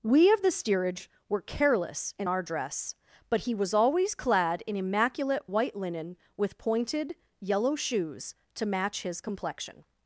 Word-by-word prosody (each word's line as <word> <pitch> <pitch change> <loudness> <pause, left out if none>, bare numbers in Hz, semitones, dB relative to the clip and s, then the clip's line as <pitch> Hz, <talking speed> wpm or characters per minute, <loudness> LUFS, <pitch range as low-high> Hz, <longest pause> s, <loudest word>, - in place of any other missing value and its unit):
We 300 - +8
of 435 -1 +5
the 385 - +5
steerage 185 - -1 0.2
were 210 -1 0
careless 270 -6 +1
in 200 - -4
our 185 +1 +1
dress, 165 -3 -4 0.3
but 230 -2 +2
he 240 -1 -2
was 200 -2 -1
always 310 - +4
clad 175 -8 +2
in 210 -2 -4
immaculate 245 +9 +1
white 215 +5 0
linen, 175 -3 -6 0.2
with 205 -2 -2
pointed, 240 +9 -1 0.3
yellow 205 +8 +1
shoes 200 - -3 0.2
to 220 - -3
match 200 +1 -1
his 175 -2 -5
complexion. 205 -4 -7
210 Hz, 155 wpm, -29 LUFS, 185-260 Hz, 0.3 s, We